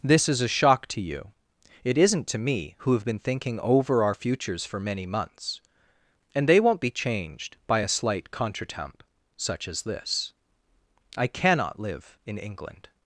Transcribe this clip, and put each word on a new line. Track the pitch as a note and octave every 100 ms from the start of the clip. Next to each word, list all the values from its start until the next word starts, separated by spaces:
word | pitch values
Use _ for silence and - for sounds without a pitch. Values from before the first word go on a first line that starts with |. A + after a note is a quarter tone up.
This | C3+ D#3 -
is | B2+
a | A#2+
shock | - D3 C3 -
to | -
you. | F2 C#2+ G2 _ _ _ _ -
It | B2 B2+
isn't | G3 F#3 -
to | A2
me, | B2 A#2+ D2+ _
who | C3
have | A#2+
been | G#2+ G#2+
thinking | - C3 C3 A2+
over | G#2 C3 C3 B2
our | G#2
futures | G2+ A#2+ B2+ - F2
for | - G2+
many | G2+ G2 F#2
months, | G#2 F2+ _ - - _ _ _ _ _ _ _
and | C#3+ C#3+
they | F#3
won't | A#3 G3+
be | B2
changed | - B2+ G#2+ D#2+ C#2+ - - -
by | A2
a | G2+
slight | - A#2 G2 -
contretemps, | - A2+ F#2+ G2+ - C#2+ _ - _ _ -
such | - F#2+ -
as | D#2+
this. | A2 G2+ - - - _ _ _ _ _ _ _ _ -
I | B2+
cannot | - F#3 E3 F2+ -
live | G#2 - - _
in | - G#2
England." | G#2+ G2+ D2+ - - _